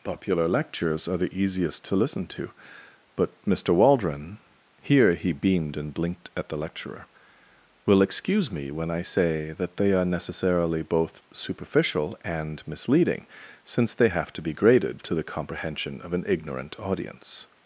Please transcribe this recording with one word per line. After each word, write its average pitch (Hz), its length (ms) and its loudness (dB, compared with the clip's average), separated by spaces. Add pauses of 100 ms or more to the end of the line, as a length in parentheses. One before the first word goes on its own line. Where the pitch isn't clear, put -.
Popular 87 440 0
lectures 85 600 -2
are 90 100 -2
the 87 160 -2
easiest 92 520 -2
to 101 100 -2
listen 98 300 0
to, - 260 -8 (640)
but 87 200 0 (100)
Mister 98 260 0
Waldron" 92 680 2 (400)
(here 120 340 4
he 82 200 -2
beamed 80 420 0
and 73 180 -6
blinked 87 440 -4
at - 100 -6
the 78 80 -6
lecturer) - 520 -10 (800)
"will 98 160 8
excuse 185 480 2
me 71 220 -6
when 82 180 -4
I 85 120 -2
say 80 500 0
that 87 240 -6
they 101 160 2
are 92 140 2
necessarily 87 800 0
both 82 400 -2 (100)
superficial 90 880 -2
and 78 440 -6
misleading, 117 640 0 (380)
since - 280 0
they 120 140 4
have 85 240 -2
to 85 100 -8
be 80 120 -4
graded 90 520 4
to - 120 -4
the 80 80 0
comprehension 76 800 -6
of 87 100 -6
an 90 140 -2
ignorant 78 520 -4
audience." - 680 -6 (200)